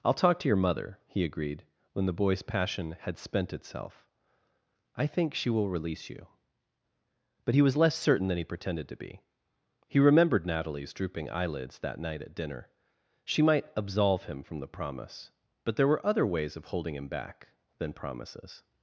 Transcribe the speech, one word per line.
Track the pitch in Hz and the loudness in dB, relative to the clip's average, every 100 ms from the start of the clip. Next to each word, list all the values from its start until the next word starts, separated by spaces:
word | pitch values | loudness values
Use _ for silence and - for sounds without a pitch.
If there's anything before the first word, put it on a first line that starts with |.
"I'll | 123 | 2
talk | 127 180 175 | 4 4 4
to | 143 | 2
your | 98 | 4
mother," | 92 78 50 101 _ | 2 0 -6 -12 _
he | 101 | -2
agreed, | 82 78 73 73 _ _ _ | -2 -2 -4 -6 _ _ _
when | 101 95 | -2 0
the | |
boy's | 87 98 95 | 2 2 2
passion | - 101 92 - 82 85 | 0 -2 -2 -4 -6 -6
had | - 87 | -8 -8
spent | - 104 90 | -2 -2 -2
itself. | - - 69 50 - _ _ _ _ _ _ _ _ _ | -6 -10 -12 -12 -16 _ _ _ _ _ _ _ _ _
"I | - | -4
think | 147 - 160 | -2 0 -2
she | - 127 | 0 0
will | 113 101 | 0 0
release | 87 82 80 - | 0 -2 -6 -10
you." | - - _ _ _ _ _ _ _ _ _ _ _ | -14 -16 _ _ _ _ _ _ _ _ _ _ _
But | - | 2
he | 131 | 4
was | 139 135 | 6 6
less | 165 | 4
certain | - - 98 92 | 4 2 4 4
than | 87 | 0
he | |
pretended | 82 87 98 82 73 | -2 -6 -4 -4 -6
to | |
be. | - 50 - _ _ _ _ _ _ _ | -10 -12 -14 _ _ _ _ _ _ _
He | 139 | 6
remembered | 143 151 170 110 | 8 8 6 2
Natalie's | 85 80 80 73 71 | 2 -2 -2 -6 -8
drooping | - 95 - 76 | -6 -4 -4 -6
eyelids | 87 90 71 65 - | -2 -2 -4 -8 -8
that | 73 65 | -8 -6
night | 80 78 | -6 -6
at | - | -10
dinner. | 80 78 64 - _ _ _ _ _ | -8 -6 -8 -12 _ _ _ _ _
She | - - | -4 2
might | 156 151 - | 4 4 0
absolve | - 101 95 101 95 | -6 -2 2 4 4
him | - 69 | -2 -10
from | - 78 | -8 -8
the | 69 | -8
promise, | - 76 65 53 - - _ _ _ | -8 -6 -6 -12 -16 -20 _ _ _
but | - 110 | -4 2
there | 139 | 2
were | 151 202 | 4 2
other | 214 | 2
ways | 113 85 76 | 2 0 -2
of | 82 | -6
holding | - 90 82 | -6 -4 -4
him | 71 71 | -6 -6
back | 73 50 - - _ _ _ | -6 -8 -14 -20 _ _ _
than | 78 | -6
promises. | - 73 62 57 - - - _ _ | -4 -8 -8 -10 -14 -16 -20 _ _